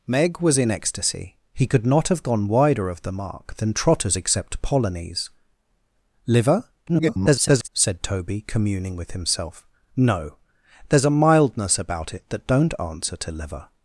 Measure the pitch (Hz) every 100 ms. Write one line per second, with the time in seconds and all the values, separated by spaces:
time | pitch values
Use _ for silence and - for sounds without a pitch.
0 | - 131 175 170 170 135 120 101 - -
1 | - 87 90 _ _ - 131 127 117 147
2 | - 170 - 110 101 117 147 120 92 90
3 | - 95 95 - - - 110 107 - 160
4 | 101 92 - 101 - - - 139 110 87
5 | 85 85 - _ _ _ _ _ _ _
6 | _ _ - 120 117 190 - _ - 165
7 | - 95 123 139 - 135 - - - 92
8 | - 98 87 101 - 113 104 98 92 90
9 | 85 98 87 - 82 - _ _ _ -
10 | 127 92 76 - _ _ _ - - 147
11 | 143 147 156 160 143 117 98 - 87 85
12 | 80 90 _ 110 - 131 160 - 85 82
13 | - 87 - 80 76 71 - _